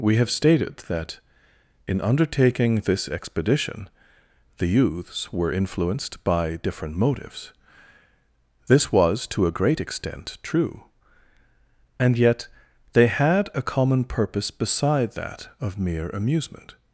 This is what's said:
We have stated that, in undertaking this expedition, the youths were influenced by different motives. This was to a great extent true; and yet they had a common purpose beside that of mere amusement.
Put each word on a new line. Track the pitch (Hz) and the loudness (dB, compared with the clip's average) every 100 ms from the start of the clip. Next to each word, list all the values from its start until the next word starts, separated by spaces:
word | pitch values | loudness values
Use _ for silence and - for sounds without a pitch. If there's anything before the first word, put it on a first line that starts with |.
We | 107 | 2
have | 110 120 | 2 0
stated | - 151 160 - - - | 2 4 4 0 -8 -6
that, | 85 80 - _ _ _ _ _ _ - | -6 -6 -14 _ _ _ _ _ _ -6
in | 95 | -2
undertaking | 101 139 160 - 127 123 120 110 | 0 2 2 4 2 4 2 2
this | 101 90 - | 0 -2 -2
expedition, | 82 - - 85 143 - - 95 _ _ _ _ _ _ - | -8 -6 -4 0 0 -2 -10 -16 _ _ _ _ _ _ -4
the | |
youths | 87 110 113 82 - - - | 0 2 2 -2 -10 -12 -8
were | 92 85 | -2 -2
influenced | 92 95 - 87 120 - - | 0 -4 -2 -2 -2 -8 -6
by | - 85 82 | -2 0 -2
different | 82 - - 78 80 | -4 -6 -6 -8 0
motives. | 127 139 - - - _ _ - - _ _ _ _ _ _ _ | 0 0 -8 -16 -18 _ _ -20 -20 _ _ _ _ _ _ _
This | - 139 - | 2 2 4
was | 104 85 95 - | 4 4 2 -4
to | - | 0
a | 87 | 0
great | 82 98 156 | 2 0 0
extent | 92 - - 76 - - | -4 -8 -10 -12 -14 -16
true; | - 165 147 - - _ _ _ _ _ _ _ _ _ _ - | -4 -2 -2 -6 -20 _ _ _ _ _ _ _ _ _ _ 0
and | 127 117 | 2 6
yet | 120 120 - - _ _ _ | 4 4 -6 -20 _ _ _
they | 117 | 4
had | 117 - 147 190 202 | 4 4 2 2 0
a | - | -6
common | - - 131 131 123 | -4 0 2 2 0
purpose | - 104 104 - | -2 -2 -2 -6
beside | _ 113 - 143 147 113 - | _ -4 0 0 2 0 -4
that | 85 - - _ | -10 -12 -18 _
of | 110 95 | -8 -2
mere | 90 80 82 | -2 -2 -4
amusement. | 101 110 160 - - - - _ | -4 -2 -2 -4 -14 -20 -20 _